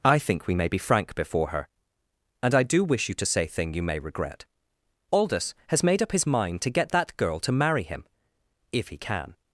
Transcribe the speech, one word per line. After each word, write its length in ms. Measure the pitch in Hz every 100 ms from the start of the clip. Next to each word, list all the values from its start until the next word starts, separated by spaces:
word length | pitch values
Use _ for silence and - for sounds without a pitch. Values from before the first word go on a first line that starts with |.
I 160 | 131 147
think 280 | - 85 -
we 80 |
may 120 | 90 85
be 100 | 95
frank 360 | - 113 -
before 340 | - 78 82 78
her, 180 | 78 69 _ _ _ _ _ _ _
and 140 | 123
I 80 | 131
do 200 | 127 165
wish 240 | 190 120 -
you 60 |
to 100 | 95
say 200 | 98 101
thing 280 | 85 - 82
you 100 | 80
may 160 | 85 78
regret. 460 | 76 - 73 - - _ _ _ _ _ _
Aldous 420 | 196 208 90 - - -
has 160 | 160
made 180 | 175 190
up 100 | 226
his 140 | 190
mind 360 | 147 127 92 90
to 80 | 131
get 220 | 123 -
that 260 | 175 165 -
girl 240 | 92 80
to 120 | -
marry 300 | 127 151 151
him, 240 | 82 67 - _ _ _ _ _ _
if 160 | - -
he 80 | 76
can." 380 | - 98 69 - _